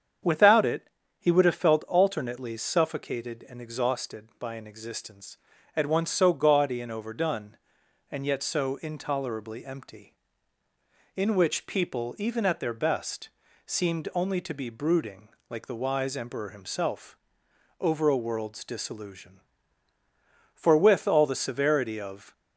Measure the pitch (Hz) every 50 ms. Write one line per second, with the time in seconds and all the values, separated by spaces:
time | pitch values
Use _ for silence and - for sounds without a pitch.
0 | _ _ _ _ - 180 156 - 208 202 220 233 165 120 127 147 _ _ _ _
1 | _ _ _ _ _ 175 170 180 175 175 165 - - 170 156 156 - - - 175
2 | 196 190 - 160 131 120 123 123 131 117 113 110 - - - 175 160 - - 139
3 | - - 131 120 113 120 117 117 - - 123 123 120 113 117 120 120 123 131 -
4 | - - - 107 107 113 _ _ 120 117 113 113 110 107 104 110 110 117 110 -
5 | - - 101 98 95 - - _ _ _ _ _ _ _ _ 160 143 143 156 165
6 | 165 - - - 190 180 170 135 151 151 147 143 147 131 127 120 120 117 113 113
7 | 107 110 110 127 160 160 131 110 104 104 101 _ _ _ _ _ _ _ _ _
8 | _ _ - 139 139 143 143 135 - - - 151 139 131 135 - - 156 156 147
9 | - - 143 139 135 127 113 110 104 110 110 123 - 135 131 139 - - - 104
10 | 98 _ _ _ _ _ _ _ _ _ _ _ _ _ _ _ _ _ _ _
11 | _ _ _ 185 196 214 214 185 175 151 - - _ - - 202 180 180 - 120
12 | 120 120 - - 202 233 233 240 208 190 165 - 139 120 113 113 151 160 139 92
13 | - - - - - - _ _ _ _ _ _ _ - - - 185 170 165 165
14 | 143 - - 175 180 196 190 180 180 - 151 135 131 117 113 117 143 156 175 165
15 | 123 107 95 101 107 _ _ _ _ _ 123 113 - - 123 113 123 135 135 135
16 | 131 135 131 139 117 120 135 120 107 98 104 101 95 - - - 175 139 107 -
17 | - - - _ _ _ _ _ _ _ _ _ _ _ _ _ 196 165 156 147
18 | 156 151 139 127 113 117 113 110 110 107 107 - - - 123 107 - - 120 107
19 | 107 101 95 - - 95 95 95 _ _ _ _ _ _ _ _ _ _ _ _
20 | _ _ _ _ _ _ _ _ _ _ _ _ - 170 156 156 175 214 196 -
21 | - 202 180 151 151 135 135 - - - 123 135 139 147 151 143 123 110 110 107
22 | 101 98 98 101 - - _ _ _ _ _